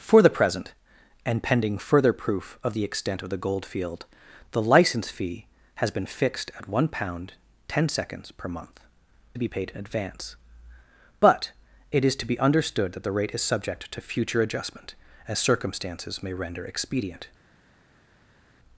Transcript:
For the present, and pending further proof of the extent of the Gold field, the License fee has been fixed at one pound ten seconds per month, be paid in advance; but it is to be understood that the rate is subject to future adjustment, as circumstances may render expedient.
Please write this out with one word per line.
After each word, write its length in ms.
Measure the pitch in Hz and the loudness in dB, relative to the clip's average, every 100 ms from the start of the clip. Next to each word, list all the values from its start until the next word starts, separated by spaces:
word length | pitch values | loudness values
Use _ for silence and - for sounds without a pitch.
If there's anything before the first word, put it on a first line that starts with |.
For 220 | - 220 | 8 8
the 120 | 180 | 8
present, 380 | - 98 90 - _ _ _ _ _ | 6 0 0 -10 _ _ _ _ _
and 180 | - 113 | -2 -2
pending 340 | - 123 107 | 2 2 2
further 380 | 101 - 147 127 | -4 4 4 6
proof 440 | 107 - 98 - - | 2 -2 -2 -4 -6
of 100 | 120 | -4
the 120 | 107 | -2
extent 360 | 101 - - 95 | -4 -4 -6 -6
of 100 | 95 | -6
the 60 | 95 | -4
Gold 280 | 98 98 | -2 -4
field, 420 | - 98 87 85 - - - - - | -4 -6 -6 -8 -16 -20 -20 -20 -4
the 100 | 117 | -2
License 480 | 110 143 180 117 - | 8 8 8 0 -6
fee 360 | - 95 95 - _ _ | -6 -6 -6 -16 _ _
has 160 | - 110 | -4 -2
been 160 | 101 98 | -2 -6
fixed 460 | - 127 - - - | 0 -2 0 -10 -12
at 120 | 95 | -4
one 180 | 107 156 | 0 0
pound 460 | - 95 87 87 - _ _ - | -2 -6 -6 -10 -16 _ _ -4
ten 220 | - 160 | 0 0
seconds 420 | - - 90 - | -2 -6 -12 -14
per 160 | - 92 | -12 -8
month, 320 | 85 - - _ _ _ _ _ 123 | -8 -12 -20 _ _ _ _ _ -6
be 100 | 117 | -4
paid 240 | - 95 | -4 -8
in 60 | - | -10
advance; 580 | 101 110 95 - - - - - - - - _ _ _ | -6 -6 -6 -10 -16 -16 -20 -20 -20 -20 -20 _ _ _
but 320 | 202 - - - _ - _ | 6 6 -2 -14 _ -20 _
it 100 | 143 | 2
is 140 | 135 - | 2 0
to 100 | 113 | -4
be 140 | 120 | 0
understood 540 | 135 156 - - 95 | 2 2 0 -2 -2
that 100 | 95 | -4
the 80 | 101 | -4
rate 220 | 101 104 | -2 -2
is 100 | 113 | -4
subject 480 | - 110 101 90 - | -2 -2 -4 -8 -10
to 80 | - | -14
future 400 | - - 113 117 | -6 -4 0 0
adjustment, 540 | 107 127 - - - - - - - | 0 -2 -8 -14 -20 -20 -20 -18 -8
as 100 | 107 | -2
circumstances 840 | - 120 98 - 92 87 - - | 2 2 0 -6 -8 -8 -10 -8
may 100 | 98 | -8
render 320 | 90 85 87 | -6 -6 -8
expedient. 640 | 87 - - 131 98 80 - _ _ _ _ _ _ _ _ _ _ _ _ _ _ | -8 -8 -4 -4 -4 -10 -18 _ _ _ _ _ _ _ _ _ _ _ _ _ _